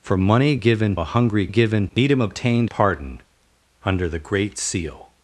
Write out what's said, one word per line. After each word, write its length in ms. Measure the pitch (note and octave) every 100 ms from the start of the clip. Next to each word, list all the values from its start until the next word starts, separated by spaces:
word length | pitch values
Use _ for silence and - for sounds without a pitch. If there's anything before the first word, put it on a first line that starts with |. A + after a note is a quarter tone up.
For 160 | - F#2+
money 380 | F#2+ A#2 C#3+
given 420 | C3 A#2 A2 G#2+ F2+
a 60 |
hungry 420 | D#2+ A#2 A#2+ G#2 F#2+
given, 420 | G2 A2+ G#2+ F#2 -
Needham 240 | C#3 C3+
obtained 500 | G#2+ - B2 A#2
pardon 560 | A2+ - G2+ D#2+ C2+ A#1+ _ _ _ _ _ _
under 260 | G2+ F#2 F2+
the 100 | E2
great 380 | D2+ G2+ G#2 -
seal. 540 | - G2 D#2+ C2 - _